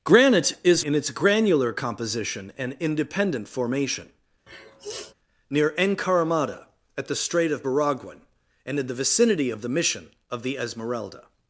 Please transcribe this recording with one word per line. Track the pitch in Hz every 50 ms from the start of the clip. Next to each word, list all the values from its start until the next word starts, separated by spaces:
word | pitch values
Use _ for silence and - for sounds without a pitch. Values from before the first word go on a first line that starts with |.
| _
Granite | - 175 233 262 277 240 175 156 - - - -
is | 180 175 175
in | 151 147 147
its | 147 127 -
granular | 120 - 156 202 202 220 226 208 170 143 127 117 107
composition | - 139 123 110 101 117 110 104 120 101 - - 107 95 98 - -
and | 131 123 143 -
independent | 170 156 156 151 147 147 - 185 202 196 147 117 104 -
formation, | - 131 123 117 131 139 139 123 - 110 80 - _ _ _ _ _ _ _ - - - - - - - - 415 - - - - _ _ _ _ _ _ _ _
near | 135 147 151 156
Encaramada, | 151 - 185 196 196 190 - 185 185 175 165 160 165 160 139 110 90 - - _ _ _ _ _ _
at | - 131 -
the | 139
strait | - - - - 170 165 160
of | 147 127
Baraguan, | 117 135 127 147 151 143 139 120 98 90 78 73 _ _ _ _ _ _ _ _ _
and | 127 139 143
in | 135
the | 123 123
vicinity | 120 135 - - - 240 233 202 156 139 123
of | 110 107
the | 113 120
mission | 127 170 160 - - 104 82 - _ _ _ _
of | 123 120
the | 113 127 139 127
Esmeralda. | 120 117 117 117 113 117 123 117 104 98 - - - _ _ _ _